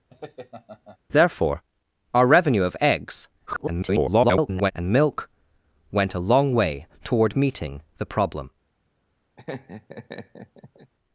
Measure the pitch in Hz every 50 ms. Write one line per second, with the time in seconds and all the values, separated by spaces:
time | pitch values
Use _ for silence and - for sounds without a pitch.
0 | _ _ 117 _ - - _ - - _ - 110 _ - 104 _ _ 104 95 _
1 | _ _ - 143 156 - - - 90 76 71 - _ _ _ _ _ _ _ _
2 | _ _ - 123 127 123 147 175 170 160 123 101 90 90 - - 147 147 104 76
3 | 76 - - - - _ _ _ _ - - - - 85 85 87 92 - 98 87
4 | 71 67 92 113 123 117 - - 151 - 95 92 101 95 _ - 87 90 107 135
5 | 151 147 - - - _ _ _ _ _ _ _ _ _ _ _ _ _ - 101
6 | 98 95 - 92 90 95 120 135 143 139 123 117 101 80 73 69 - _ _ _
7 | - - 131 113 110 107 - 135 139 139 - - 90 69 69 73 - _ _ _
8 | 101 - - 110 101 82 - 76 65 - _ _ _ _ _ _ _ _ _ _
9 | _ _ _ _ _ _ _ - - - 135 127 _ - 92 110 _ _ - -
10 | - _ - - - _ _ - - _ _ - - - _ _ - _ _ _
11 | _ _